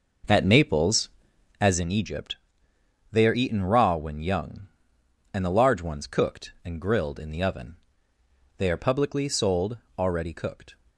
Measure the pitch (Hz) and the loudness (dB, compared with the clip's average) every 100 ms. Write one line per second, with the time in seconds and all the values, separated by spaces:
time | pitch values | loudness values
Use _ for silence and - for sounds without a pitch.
0 | _ _ - 104 90 127 151 76 85 110 | _ _ 2 2 6 6 6 2 2 0
1 | - _ _ _ _ _ 104 87 85 104 | -4 _ _ _ _ _ 2 2 -2 -2
2 | 85 76 - - _ _ _ _ _ _ | -4 -8 -10 -16 _ _ _ _ _ _
3 | _ 107 113 117 127 104 90 120 107 82 | _ 2 4 2 -2 -2 2 4 4 2
4 | 78 76 80 95 71 - 98 _ _ _ | -4 -6 -2 -2 -4 -14 -18 _ _ _
5 | _ _ _ 98 90 95 131 101 85 73 | _ _ _ -4 0 2 2 2 -4 -8
6 | - - 120 - - _ 90 82 90 110 | -6 -2 -2 -4 -20 _ -12 -8 -2 -2
7 | 76 71 78 78 92 73 62 85 _ _ | -2 -8 -10 -2 -2 -4 -16 -18 _ _
8 | _ _ _ _ _ _ 95 85 127 131 | _ _ _ _ _ _ -2 0 0 0
9 | 143 143 139 - 104 90 98 120 _ - | -2 -2 -4 0 0 0 -2 -6 _ -4
10 | 92 85 82 80 - - - - _ | -2 -2 -6 -6 -8 -10 -20 -20 _